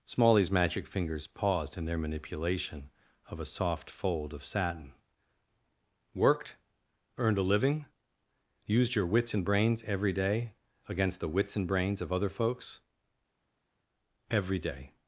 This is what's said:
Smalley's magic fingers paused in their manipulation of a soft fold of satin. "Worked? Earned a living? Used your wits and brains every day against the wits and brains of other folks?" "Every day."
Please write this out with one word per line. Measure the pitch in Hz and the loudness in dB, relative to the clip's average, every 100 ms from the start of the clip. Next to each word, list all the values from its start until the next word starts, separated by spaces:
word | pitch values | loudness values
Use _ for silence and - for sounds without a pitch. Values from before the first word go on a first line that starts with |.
Smalley's | - - 117 110 87 | -6 4 6 6 4
magic | 92 87 - 80 | 4 2 0 -4
fingers | 98 82 80 - | -4 -2 -4 -8
paused | - 101 90 76 - | -2 0 0 -2 -6
in | |
their | 82 82 | -4 -2
manipulation | 78 78 - 78 82 90 - 76 71 _ _ _ - | -4 -6 -8 -4 -2 -2 -4 -10 -14 _ _ _ -12
of | 82 | -8
a | |
soft | 76 - 90 82 - | -8 -2 -2 -2 -8
fold | - 95 82 76 | -4 -2 -2 -4
of | 71 | -10
satin. | - 104 90 85 71 - _ _ _ _ _ _ _ _ _ _ _ | -6 -2 -2 -4 -12 -20 _ _ _ _ _ _ _ _ _ _ _
"Worked? | 95 117 151 - - _ _ _ _ _ - | 2 4 4 -4 -20 _ _ _ _ _ -2
Earned | 117 98 | 2 2
a | |
living? | 95 104 131 151 147 _ _ _ _ _ _ _ | 2 2 2 -2 -8 _ _ _ _ _ _ _
Used | - 113 120 | 0 2 4
your | 110 | 2
wits | 87 110 117 | 2 2 2
and | 104 | -2
brains | 90 101 110 113 | 2 2 2 0
every | - 98 101 | -2 0 0
day | 92 95 110 117 _ _ _ - | 0 0 0 -4 _ _ _ -8
against | 90 95 - | 0 0 0
the | 82 | -2
wits | 85 101 | 0 0
and | 107 90 | -2 0
brains | 95 92 98 | 0 0 -2
of | 80 | -2
other | 92 98 | -2 -2
folks?" | - 113 127 - - _ _ _ _ _ _ _ _ _ _ _ _ _ _ _ | 0 -2 -2 -10 -14 _ _ _ _ _ _ _ _ _ _ _ _ _ _ _
"Every | 110 92 95 | -2 0 -2
day." | 82 69 69 _ | -2 -8 -14 _